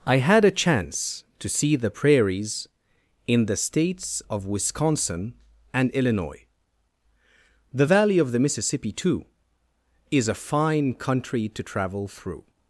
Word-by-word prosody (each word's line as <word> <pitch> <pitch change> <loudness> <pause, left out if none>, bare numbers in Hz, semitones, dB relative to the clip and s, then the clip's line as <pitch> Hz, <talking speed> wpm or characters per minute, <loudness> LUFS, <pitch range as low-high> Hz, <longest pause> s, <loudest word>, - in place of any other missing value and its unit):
"I 125 - +4
had 210 - +6
a 200 - +8
chance 170 -8 -1
to - - -9
see 150 +1 +2
the 115 -7 -2
prairies 105 -6 +1 0.6
In 120 -2 +3
the 105 -2 -2
States 175 +4 -1
of 105 -3 -5
Wisconsin 100 - -1 0.4
and 130 -1 +2
Illinois; 115 - -2 1.3
The 140 +2 +3
valley 195 0 +5
of 140 -7 +1
the 120 - 0
Mississippi, 145 -4 -1
too, - - -2 0.9
Is 135 -6 +2
a 110 - -3
fine 150 -4 0
country 125 -3 -3
to 110 - -10
travel 100 0 -5
through. - - -12
125 Hz, 130 wpm, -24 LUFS, 105-150 Hz, 1.3 s, a